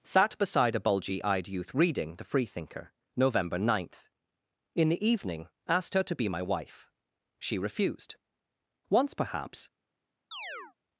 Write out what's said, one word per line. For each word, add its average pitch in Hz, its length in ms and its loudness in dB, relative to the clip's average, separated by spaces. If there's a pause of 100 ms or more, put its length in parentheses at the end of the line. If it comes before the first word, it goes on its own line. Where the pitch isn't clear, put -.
Sat 202 360 4
beside 127 360 2
a 110 40 0
bulgy 98 440 0
eyed 95 240 0
youth 95 280 -6
reading 101 400 2
the - 80 -14
Freethinker. - 680 -4 (240)
November 101 440 2
ninth. 104 480 -2 (680)
In 160 160 2
the 170 160 0
evening 92 420 -2 (200)
asked 175 260 0
her 190 80 2
to 185 140 -2
be 113 120 0
my 90 140 -2
wife. 90 480 -4 (500)
She 104 200 -4
refused. 107 560 -4 (720)
Once 254 240 2
perhaps - 580 -6 (1300)